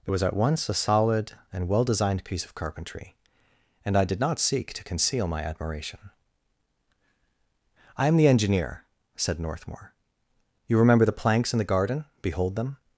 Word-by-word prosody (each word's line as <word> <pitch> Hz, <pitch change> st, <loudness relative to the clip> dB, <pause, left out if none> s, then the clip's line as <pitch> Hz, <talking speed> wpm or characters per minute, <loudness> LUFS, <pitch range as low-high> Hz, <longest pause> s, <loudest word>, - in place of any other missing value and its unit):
It -, -, -5 dB
was 95 Hz, 0 st, -1 dB
at 95 Hz, +2 st, 0 dB
once 120 Hz, +10 st, +1 dB
a -, -, -1 dB
solid 110 Hz, +1 st, +1 dB, 0.2 s
and 90 Hz, -1 st, -5 dB
well 110 Hz, +5 st, +2 dB
designed 100 Hz, -5 st, 0 dB
piece 95 Hz, -4 st, -5 dB
of -, -, -22 dB
carpentry; -, -, -11 dB, 0.7 s
and 100 Hz, -, -2 dB
I 100 Hz, -1 st, +4 dB
did 95 Hz, 0 st, -4 dB
not -, -, -1 dB
seek -, -, +1 dB
to -, -, -9 dB
conceal 90 Hz, -, +1 dB
my 80 Hz, -2 st, -5 dB
admiration. 80 Hz, 0 st, -9 dB, 1.9 s
"I 135 Hz, -, +1 dB
am 160 Hz, +2 st, +5 dB
the 155 Hz, -1 st, +7 dB
engineer," 105 Hz, -, +2 dB, 0.3 s
said -, -, -2 dB
Northmour. 80 Hz, -2 st, -10 dB, 0.7 s
"You 115 Hz, -1 st, +2 dB
remember 115 Hz, 0 st, +7 dB
the 110 Hz, -, +1 dB
planks 115 Hz, +2 st, +1 dB
in 115 Hz, -, +1 dB
the 110 Hz, -, 0 dB
garden? 100 Hz, +11 st, -1 dB, 0.2 s
Behold 90 Hz, 0 st, -3 dB
them?" 130 Hz, +5 st, -6 dB
105 Hz, 165 wpm, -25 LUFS, 90-115 Hz, 1.9 s, the